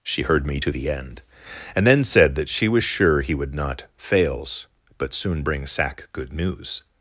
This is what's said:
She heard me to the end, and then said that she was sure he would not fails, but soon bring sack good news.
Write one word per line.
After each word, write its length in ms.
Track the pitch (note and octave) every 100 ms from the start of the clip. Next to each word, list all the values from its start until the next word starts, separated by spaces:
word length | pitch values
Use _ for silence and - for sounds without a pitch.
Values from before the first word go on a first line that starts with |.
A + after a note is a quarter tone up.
She 200 | - -
heard 220 | C2 D#2
me 140 | C#2+ C#2+
to 120 | D2+
the 200 | C2+ C#2+
end, 340 | C#2 C2 A1+ _ - - - -
and 120 | - A2
then 160 | C#3
said 320 | C3 - D2+
that 140 | C2+ D2
she 200 | - A2
was 140 | A#2
sure 380 | - - F2+ D2
he 140 | C#2
would 200 | D2 C#2
not 300 | D2 C#2+ C2 - _
fails, 720 | - G2 D#2 C2 - - - _ _ _
but 140 | C2+
soon 300 | - G2 D#2+
bring 240 | D2 D2 C#2+
sack 420 | - C#2+ - -
good 200 | - B1+
news. 500 | D#2 F2+ D2 - - _ _